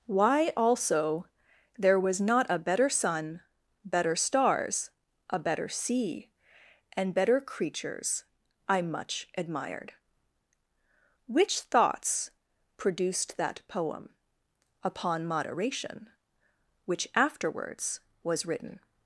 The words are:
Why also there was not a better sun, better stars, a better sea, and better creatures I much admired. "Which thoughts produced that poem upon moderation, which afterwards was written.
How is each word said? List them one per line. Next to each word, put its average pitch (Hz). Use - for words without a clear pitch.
Why 240
also 170
there 190
was 185
not 233
a 175
better 190
sun, 160
better 175
stars, -
a 185
better 156
sea, -
and 190
better 202
creatures -
I 190
much -
admired. 160
"Which 285
thoughts -
produced 185
that -
poem -
upon 170
moderation, 165
which 175
afterwards -
was 165
written. -